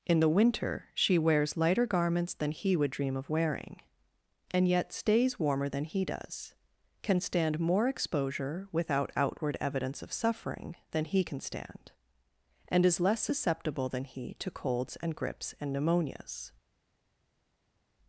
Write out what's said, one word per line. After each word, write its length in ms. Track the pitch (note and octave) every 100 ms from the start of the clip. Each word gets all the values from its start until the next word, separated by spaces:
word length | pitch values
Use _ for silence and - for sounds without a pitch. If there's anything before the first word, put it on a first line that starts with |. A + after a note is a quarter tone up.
In 140 | - E3
the 100 | D#3
winter 560 | E3+ A#3 - G2 - -
she 240 | - - F3
wears 380 | D#3+ D#3 D3+ -
lighter 280 | D#3+ F#3+
garments 480 | A#3+ F3+ E3+ E3+ F3
than 180 | - D3+
he 240 | D#3 F#3+
would 160 | F3 C#3+
dream 240 | - C#3
of 140 | C3+ C3+
wearing, 520 | D#3 E3 - - - _ _ _ _ _ _ _
and 160 | F#3 F3+
yet 240 | F3+ -
stays 480 | - - A3 B3+ -
warmer 300 | D3 C#3 C#3
than 160 | C#3
he 200 | D#3 F#3+
does, 500 | F#3+ - - - - _ _ _ _ _
can 160 | - F3+
stand 400 | - F3+ D#3+ D#3
more 280 | E3 F#3 B3
exposure 800 | C4 - D3 C#3 C3 C3+ E3+ G3
without 400 | D#3+ E3 C#3 C#3
outward 420 | - C#3 - D3+ C#3+
evidence 420 | C#3+ C#3+ C3 -
of 120 | F3
suffering 600 | - A3+ A3+ - - - E3 _
than 160 | D#3+
he 180 | D3+ F#3+
can 180 | F3 C3+
stand, 520 | - - - - - _ _ _ _ _ _ _ _
and 160 | F3+ F3+
is 140 | E3+
less 200 | F3+ A3+
susceptible 680 | - C#4+ - D#3+ - D3 C3
than 160 | B2+ C3+
he 280 | - B2 -
to 140 | -
colds 460 | - C3+ B2 C3 -
and 180 | E3 D#3
grips 380 | C3 - - -
and 160 | C#3+ C#3
pneumonias. 760 | D#3 F3 D3+ - - - - _ _ _ _ _ _ _ _ _ _ _ _ _ _ _